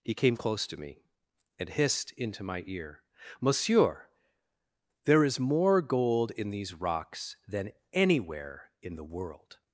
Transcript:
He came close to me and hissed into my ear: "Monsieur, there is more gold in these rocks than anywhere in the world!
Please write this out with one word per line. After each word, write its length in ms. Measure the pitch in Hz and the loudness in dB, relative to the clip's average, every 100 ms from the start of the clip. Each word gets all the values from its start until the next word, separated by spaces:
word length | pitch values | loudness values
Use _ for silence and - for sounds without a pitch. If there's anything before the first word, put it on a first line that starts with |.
He 100 | - | -6
came 220 | 110 131 | 2 2
close 320 | 117 117 107 - | 2 -2 -2 -4
to 100 | 76 | -8
me 220 | 73 - _ _ _ _ _ _ | -12 -14 _ _ _ _ _ _
and 120 | 87 | -6
hissed 420 | - 143 - - | 0 0 0 -6
into 300 | - 117 101 | -8 -8 -6
my 200 | 95 90 92 | -6 -6 -6
ear: 360 | 92 78 76 _ _ - - | -8 -10 -14 _ _ -20 0
"Monsieur, 680 | 127 139 - 226 117 - - _ _ _ _ _ _ _ _ _ | 2 2 4 6 6 2 -18 _ _ _ _ _ _ _ _ _
there 180 | - 151 | 4 4
is 160 | 147 127 | 4 2
more 420 | 127 151 190 190 | 0 2 4 2
gold 500 | 143 127 120 117 113 | 2 0 2 2 0
in 180 | - 104 | -2 -4
these 240 | 101 95 | -4 -6
rocks 640 | 82 90 82 76 - - - - | -4 -2 -2 -4 -12 -12 -14 -8
than 240 | 101 98 _ _ | -6 -6 _ _
anywhere 760 | 185 190 156 85 76 71 69 - _ | 2 4 4 2 -8 -10 -14 -20 _
in 140 | 92 80 | -12 -10
the 80 | |
world! 560 | 78 87 90 73 _ - _ | -8 -8 -8 -10 _ -20 _